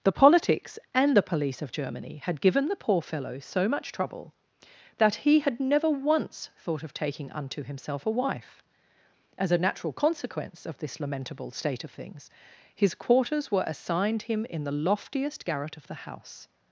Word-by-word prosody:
The 195 - +6
politics 310 - +6 0.2
and 275 +2 +5
the 205 - +9
police 145 -8 -2
of 140 -6 -7
Germany 145 +1 -7
had 170 -6 -3
given 275 - +5
the 395 +5 -1
poor 195 - +1
fellow 140 -5 -6
so 185 +8 -1
much 285 - -2
trouble, - - -6 0.6
that 215 +5 +3
he 300 +1 +8
had 280 -4 -1
never 295 +4 +3
once 300 +2 0
thought 160 -3 -5
of 160 - -10
taking 145 -2 -4
unto 145 -1 -6
himself 140 +1 -7
a - - +3
wife. 250 +4 -3 0.7
As 190 -2 0
a 175 - +6
natural 185 +3 0
consequence 290 - -2
of 160 -4 -8
this 150 -1 -8
lamentable 140 -2 -6
state 130 0 -4
of - - -10
things, - - -14 0.4
his 200 -3 +3
quarters 260 +3 +2
were 190 -2 +3
assigned 190 +8 -1
him 225 -1 -2
in 160 -7 -6
the 140 - -4
loftiest 205 - -1
garret 155 -2 -4
of 155 - -19
the - - -10
house. - - -13
185 Hz, 175 wpm, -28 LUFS, -, 0.7 s, the